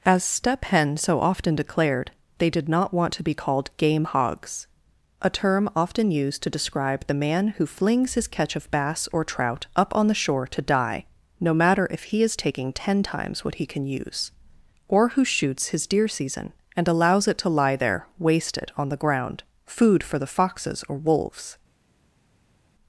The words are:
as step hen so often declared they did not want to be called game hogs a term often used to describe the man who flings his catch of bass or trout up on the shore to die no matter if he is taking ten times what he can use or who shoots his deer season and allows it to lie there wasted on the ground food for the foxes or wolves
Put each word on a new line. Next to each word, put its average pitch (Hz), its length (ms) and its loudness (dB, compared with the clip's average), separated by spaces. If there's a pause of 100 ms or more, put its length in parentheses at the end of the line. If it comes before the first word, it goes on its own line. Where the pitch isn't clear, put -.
as 185 200 4
step - 420 -2
hen 151 320 2
so 160 240 2
often 170 340 0
declared 143 540 0 (300)
they 170 100 4
did 151 180 -2
not 170 240 0
want 170 220 0
to - 100 -8
be 156 120 0
called 139 420 -2
game 156 300 2
hogs - 600 -2 (540)
a - 80 0
term 196 480 2
often 190 340 0
used 139 320 0
to 156 140 -4
describe 135 500 -2
the 143 140 0
man 165 280 2 (100)
who 160 80 2
flings 240 480 0
his 233 120 0
catch - 300 -4
of - 140 -8
bass 151 420 -2
or 160 140 0
trout 120 400 -4 (100)
up 190 180 2
on 214 140 4
the 214 60 2
shore 135 320 -2
to - 160 -6
die 127 420 0 (340)
no 170 140 0
matter 175 380 4
if - 140 -8
he 214 180 0
is 226 120 2
taking 131 380 -4
ten 196 300 0
times - 420 -6
what - 120 -6
he 135 100 -4
can 139 200 -6
use - 460 -6 (560)
or 220 220 4
who 269 140 2
shoots - 440 -2
his - 180 -2
deer 214 220 2
season - 460 -6 (240)
and 170 100 2
allows 175 400 4
it 202 80 0
to - 140 -2
lie 139 260 2
there 120 300 0 (120)
wasted 160 600 0
on 143 100 -4
the 143 80 -4
ground 135 480 -2 (220)
food 208 360 4
for - 160 -4
the 135 80 -4
foxes - 600 -2
or 143 80 -6
wolves - 640 -2 (1300)